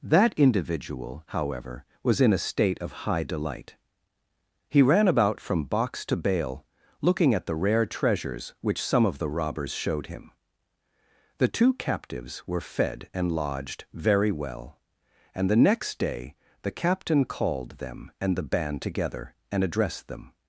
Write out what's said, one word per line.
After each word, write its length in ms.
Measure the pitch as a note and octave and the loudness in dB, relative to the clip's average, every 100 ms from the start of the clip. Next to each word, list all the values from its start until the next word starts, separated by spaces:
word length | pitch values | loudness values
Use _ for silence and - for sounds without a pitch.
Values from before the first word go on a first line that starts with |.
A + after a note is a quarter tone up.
That 300 | A2 D#3+ A3+ | 4 4 4
individual, 880 | - C#3 G#2 D#2 D#2+ - C2+ A#1+ D2 - | 6 6 6 0 -4 -4 -8 -8 -10 -6
however, 580 | F#2 D2 B1+ B1 B1 - _ | -2 -2 -4 -8 -12 -14 _
was 180 | B2+ G#2+ | 0 4
in 140 | B2 | 4
a 60 | F#2+ | 4
state 420 | - - G#2 F#2 | 0 0 0 0
of 240 | E2+ - | -8 -6
high 180 | - E2+ | -2 -2
delight. 520 | D#2+ D#2 D2+ A1+ - _ _ _ _ _ _ _ _ _ _ | -2 -4 -4 -6 -14 _ _ _ _ _ _ _ _ _ _
He 140 | C#3+ | 4
ran 260 | C3 F3+ G#3+ | 6 6 4
about 320 | B2 G#2 - | 4 2 0
from 260 | - F2+ | -2 -2
box 400 | C#2+ G#2+ B2 - | 0 -2 -2 -6
to 100 | - | -4
bale, 500 | G2 G2 F#2 C2+ C2+ _ _ _ _ | -2 0 0 -2 -6 _ _ _ _
looking 340 | D#3 F#3 D#3 | -2 2 2
at 100 | G2+ | 2
the 100 | - | 0
rare 300 | D#2+ G2 A2+ | -2 2 2
treasures 680 | A2 - B2+ G2+ C#2 A#1 - _ | 0 0 0 0 -2 -8 -10 _
which 200 | G#2+ F#2 | -2 -2
some 240 | - C3 | 0 2
of 140 | G#2+ C#2+ | 2 0
the 100 | D#2 | -4
robbers 420 | D#2+ D#2 C#2 C#2+ | -2 -2 -4 -6
showed 360 | - G2 D#2 C#2+ | -4 -4 -4 -6
him. 240 | C2+ - _ _ _ _ _ _ _ _ _ _ _ | -14 -16 _ _ _ _ _ _ _ _ _ _ _
The 100 | |
two 280 | B2+ - B3 | -2 4 2
captives 680 | B3+ - G2+ - C2 B1 - - | 2 -4 -4 -6 -10 -10 -12 -4
were 140 | F2 | -4
fed 480 | - - E2+ A#1 - | -4 -2 -2 -2 -8
and 180 | F#2 F2+ | -2 0
lodged 540 | D#2+ D2 C#2 C#2 - - | 0 -2 -4 -8 -12 -14
very 380 | E2 D#2+ G2+ G#2 | -4 2 2 2
well; 480 | D#2+ C#2 A#1 A#1+ - _ _ _ _ _ | -2 -6 -8 -14 -18 _ _ _ _ _
and 140 | - F#2+ | -4 2
the 80 | A2 | 6
next 420 | D#3 A3+ - - | 6 4 -4 -4
day 360 | E2 A#1+ C2 _ _ _ | -4 -4 -10 _ _ _
the 100 | G2+ | -8
Captain 540 | - B2 A#2 - D3+ | -2 -2 -2 2 2
called 460 | C3 - G2 C#2 B1+ | 2 0 -2 -2 -6
them 400 | C2+ C2 A1+ C2 _ | -10 -10 -10 -14 _
and 160 | F#2+ F2 | 0 0
the 60 | |
band 380 | D#2 F#2 D2+ D2 | 0 0 0 -4
together, 520 | G2+ E2 E2 B1 A#1 _ _ | -4 -2 -4 -4 -12 _ _
and 120 | G2+ | -2
addressed 440 | F#2+ G#2 G2 - - | 0 0 -2 -4 -12
them. 240 | A#1 A1 _ | -14 -14 _